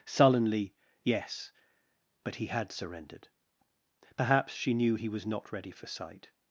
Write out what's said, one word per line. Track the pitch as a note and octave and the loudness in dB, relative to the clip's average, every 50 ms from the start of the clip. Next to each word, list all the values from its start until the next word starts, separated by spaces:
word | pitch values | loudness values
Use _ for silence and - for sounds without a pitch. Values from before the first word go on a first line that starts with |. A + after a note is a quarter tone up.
| _ | _
Sullenly, | - - - C#3+ C3+ B2+ B2 A2+ A2 G#2+ G#2+ G2+ F#2 _ _ _ _ _ _ _ | -6 6 8 8 8 8 6 4 2 2 0 -2 -4 _ _ _ _ _ _ _
yes, | B2 A#2 G2+ - - - - - - _ _ _ _ _ _ _ _ _ _ _ _ _ _ _ | 0 0 0 -2 -8 -12 -14 -14 -16 _ _ _ _ _ _ _ _ _ _ _ _ _ _ _
but | A2+ - | -8 -6
he | - A2+ | -6 -6
had | G2+ - A#2+ G#2+ - | -4 -4 -4 -4 -4
surrendered. | - - G2 F2 F2 E2 D#2 C#2+ - - - _ _ _ _ _ _ _ _ _ _ _ _ _ _ _ - - _ | -8 -10 -10 -10 -10 -12 -14 -16 -18 -20 -20 _ _ _ _ _ _ _ _ _ _ _ _ _ _ _ -20 -12 _
Perhaps | - B2+ A#2 C3+ C3+ - - - | -2 2 4 4 2 2 -2 -10
she | - - C3+ A#2+ | -6 -2 -2 0
knew | A#2+ A#2+ A#2 A2 | 2 2 2 2
he | - A2+ G#2+ | 0 -2 -6
was | G#2 G#2+ G2 | -6 -4 -4
not | A2 A2 G#2 - - | -4 -4 -4 -6 -8
ready | - G2 F#2+ F#2+ | -10 -10 -10 -12
for | F2 - - | -14 -14 -14
sight. | - - - F#2 E2 F2+ F#2+ - - _ _ _ _ | -14 -12 -12 -12 -12 -14 -18 -20 -20 _ _ _ _